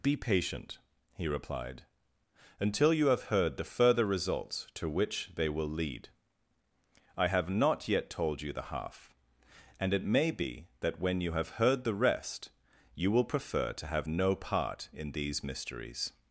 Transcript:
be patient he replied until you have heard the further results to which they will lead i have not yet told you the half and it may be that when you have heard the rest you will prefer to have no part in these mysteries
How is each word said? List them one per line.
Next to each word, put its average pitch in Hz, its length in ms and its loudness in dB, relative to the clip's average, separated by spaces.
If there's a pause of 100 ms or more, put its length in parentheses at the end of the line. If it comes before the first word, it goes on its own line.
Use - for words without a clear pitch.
be 143 160 0
patient - 600 -2 (360)
he 87 120 -2
replied 65 560 -4 (760)
until 104 340 4
you 151 140 4
have 123 180 4
heard 85 320 2
the - 60 -4
further 120 420 4
results 87 720 -2
to 82 140 -2
which 87 460 0
they 80 140 2
will 76 200 0
lead 76 400 -4 (1080)
i 92 100 4
have 90 240 2
not 117 400 2
yet 95 200 2
told 78 320 -2
you 73 120 -6
the 65 100 -6
half - 500 -10 (680)
and 95 140 0
it 95 100 0
may 139 280 2
be 76 360 -6 (140)
that 82 180 -2
when 92 220 0
you 85 120 0
have 82 180 0
heard 123 320 2
the 117 100 0
rest - 580 -2 (440)
you 92 160 0
will 120 140 4
prefer 69 480 -2
to - 140 -10
have 76 220 -2
no 92 280 2
part 67 580 -4
in 76 200 -8
these 73 300 -4
mysteries 60 680 -8 (180)